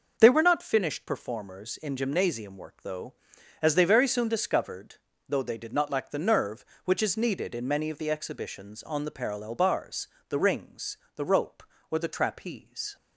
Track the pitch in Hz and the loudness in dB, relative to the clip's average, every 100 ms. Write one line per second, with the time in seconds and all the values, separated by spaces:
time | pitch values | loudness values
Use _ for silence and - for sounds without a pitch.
0 | _ _ 233 269 339 339 - 220 180 - | _ _ 8 8 4 2 0 0 0 -6
1 | - 131 - 117 98 95 110 - 151 131 | -6 -6 -4 -6 -8 -12 -10 -8 -6 -4
2 | 135 156 190 113 101 95 82 _ 101 92 | -2 0 0 -2 -10 -12 -14 _ -8 -8
3 | 117 _ _ - - - 160 151 175 220 | -8 _ _ -20 -20 0 2 4 6 6
4 | 262 - 226 208 - 131 - 92 110 - | 4 0 0 -2 0 0 0 -10 -12 -20
5 | _ _ _ 139 120 113 110 131 147 139 | _ _ _ -2 -2 -6 -4 -2 0 -2
6 | - 147 190 190 104 113 - - - 185 | -4 -4 2 2 2 -6 -16 -10 -2 0
7 | 214 220 233 180 95 120 123 147 156 143 | 0 0 0 -2 -4 -4 -2 -2 -2 -4
8 | 151 151 - 120 107 - 101 104 - 151 | -2 -2 -4 -8 -8 -8 -12 -14 -6 -4
9 | 147 143 120 104 107 120 185 127 - - | -4 -4 -4 -4 -6 0 2 2 -4 -10
10 | - _ _ 143 190 131 - - - - | -10 _ _ 2 2 0 -6 -10 -10 -10
11 | _ - 147 185 - - - _ _ 160 | _ -8 2 2 2 -10 -20 _ _ -2
12 | 160 - 139 - 180 120 _ - - - | -2 0 -2 -2 -12 -12 _ -10 -10 -10
13 | _ | _